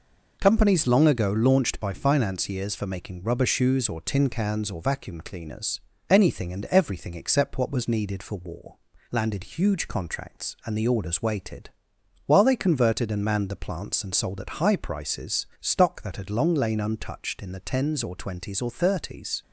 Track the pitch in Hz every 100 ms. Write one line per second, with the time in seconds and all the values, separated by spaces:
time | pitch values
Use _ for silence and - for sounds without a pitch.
0 | _ _ _ _ 196 220 208 185 - 123
1 | 156 120 101 107 123 135 123 - 101 95
2 | 139 147 104 95 - 95 101 - 95 92
3 | - 90 98 123 123 - 127 135 120 80
4 | - 139 139 - 104 107 107 87 131 135
5 | - 82 - 90 80 60 - - _ _
6 | _ 202 185 - 87 92 - 180 160 92
7 | 92 85 - - 139 - 127 131 120 113
8 | 101 95 - 98 87 78 - - _ -
9 | _ 120 110 101 - - 202 196 - 98
10 | 87 - - _ - - - 107 113 120
11 | 85 82 110 107 - 64 - _ _ _
12 | _ _ - 160 233 254 185 135 117 110
13 | 110 104 104 107 98 98 - 85 107 -
14 | 98 - 101 98 - - 175 202 - 73
15 | 73 - 67 - - - - - 180 -
16 | 104 - 95 107 156 160 113 107 107 110
17 | - - - - 92 95 - 131 147 151
18 | 95 92 101 90 - 95 120 - 180 196
19 | - 67 - - _